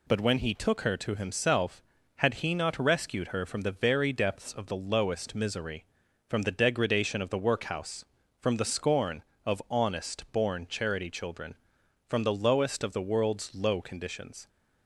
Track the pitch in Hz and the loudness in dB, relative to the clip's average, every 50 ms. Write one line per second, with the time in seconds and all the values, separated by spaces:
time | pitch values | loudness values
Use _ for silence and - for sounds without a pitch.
0 | _ - 110 101 104 120 127 127 117 120 104 - - 220 220 - - 117 95 - | _ 2 0 4 4 2 2 4 2 -2 -2 0 0 0 0 2 0 -2 -2 0
1 | - - 107 98 101 95 - - - 165 151 107 90 90 - - _ _ _ _ | -2 -4 -4 -4 -4 -6 -4 0 2 4 4 4 2 0 -4 -14 _ _ _ _
2 | _ _ _ - - 135 - - - 160 175 175 165 165 - - 127 139 170 160 | _ _ _ 2 2 2 2 0 -4 -2 0 0 0 -2 0 2 2 2 2 2
3 | - - - 101 87 - - 95 90 - - 101 95 101 92 - - 120 131 139 | 0 -4 -4 -4 -4 -2 -4 -4 -4 -4 -4 -2 -2 -4 0 4 4 4 4 4
4 | 143 139 131 - 104 98 - - - - - - 101 92 101 95 95 98 107 113 | 2 0 2 2 2 0 0 -2 -14 -12 -10 -10 -6 -6 -6 -6 -2 2 2 4
5 | 107 95 87 - - - - 107 110 104 - 92 80 80 78 78 _ _ _ _ | 4 2 0 -4 -6 -8 -4 -2 -2 -2 -2 -4 -6 -6 -8 -10 _ _ _ _
6 | _ _ _ _ _ _ - 110 101 107 92 - 117 123 120 120 117 104 107 104 | _ _ _ _ _ _ -2 0 0 0 2 4 4 4 4 2 2 2 2 2
7 | 104 - - 104 95 85 - 95 95 117 117 - - - 85 78 76 - - - | 2 0 -2 -2 -2 -2 -2 0 2 2 2 2 -2 -6 -6 -6 -8 -10 -14 -14
8 | - _ _ _ _ _ _ _ - 123 120 107 107 - - - - 151 151 143 | -16 _ _ _ _ _ _ _ 0 0 0 2 0 -2 -2 0 2 2 2 2
9 | 110 87 80 76 - _ _ _ _ 110 104 98 - _ 123 120 117 104 95 - | 2 -2 -4 -8 -12 _ _ _ _ -2 -2 -2 -2 _ 0 2 2 2 0 -4
10 | - - - - - - - 113 110 101 92 87 87 - - - 113 107 101 92 | -6 -8 -10 -10 -12 -4 0 0 2 2 0 -4 -6 -8 -6 -4 -2 -2 -2 -2
11 | 90 85 - - - 87 82 - 78 78 - _ _ _ _ _ _ _ _ _ | -4 -6 -8 -8 -8 -8 -8 -10 -12 -12 -14 _ _ _ _ _ _ _ _ _
12 | _ _ - 117 110 110 104 101 104 117 131 139 139 135 - - - 101 - 104 | _ _ 0 2 2 2 0 4 4 4 6 6 2 0 -2 -4 -6 -4 -2 -4
13 | 92 98 110 113 110 110 110 98 - - - 98 95 107 104 90 - - 92 87 | -2 0 2 2 2 2 0 -2 -6 -12 -6 0 0 2 2 0 -4 -8 -10 -8
14 | 87 87 - - - - - - - _ _ _ _ _ _ _ _ | -8 -8 -8 -10 -12 -14 -16 -18 -20 _ _ _ _ _ _ _ _